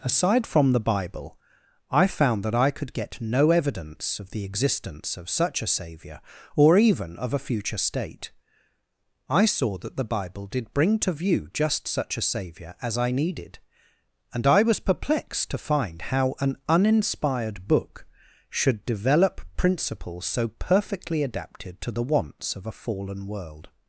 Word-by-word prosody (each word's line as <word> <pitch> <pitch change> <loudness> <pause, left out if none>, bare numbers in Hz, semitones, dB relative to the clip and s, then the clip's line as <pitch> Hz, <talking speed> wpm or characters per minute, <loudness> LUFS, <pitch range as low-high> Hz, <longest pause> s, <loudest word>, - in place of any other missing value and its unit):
Aside 205 - +3
from 140 -4 +4
the 125 - +3
Bible, 100 -5 -3 0.5
I 185 - +6
found 125 - +1
that 110 +1 -1
I 130 +4 +4
could 140 -2 -8
get - - -7
no 130 +8 +4
evidence 140 - -1
of 100 -2 -13
the 105 -3 -5
existence 95 - -2
of 85 0 -10
such 80 - +1
a - - -6
Saviour, 80 0 -3 0.3
or 155 +4 +8
even 190 - +3
of 125 +1 -5
a 140 -1 -2
future 110 -5 -3
state... - - -2 1.0
"I 165 +10 +5
saw 135 - +2
that - - -11
the 130 -4 -3
Bible 100 -2 -4
did 115 +2 -5
bring 190 +10 +3
to 190 - +2
view 175 +3 -1
just 155 -1 0
such - - -2
a - - 0
Saviour 90 -1 -5
as 120 -1 -2
I 125 0 +1
needed; 140 - -3 0.7
and 120 +2 -1
I 195 +9 +8
was 225 -2 +2
perplexed 280 - -1
to - - -6
find 120 - -1
how 130 0 0
an 135 -1 0
uninspired 150 - +2
book - - 0 0.4
should 115 -7 +1
develop 135 - +2 0.2
principles 125 - -1
so 115 -2 0
perfectly 170 - 0
adapted 95 -8 -8
to 120 - -4
the 120 +1 -2
wants 125 - -1
of 95 - -12
a 110 - -5
fallen 100 -3 -7
world. 85 -7 -10
125 Hz, 160 wpm, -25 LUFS, 100-155 Hz, 1.0 s, or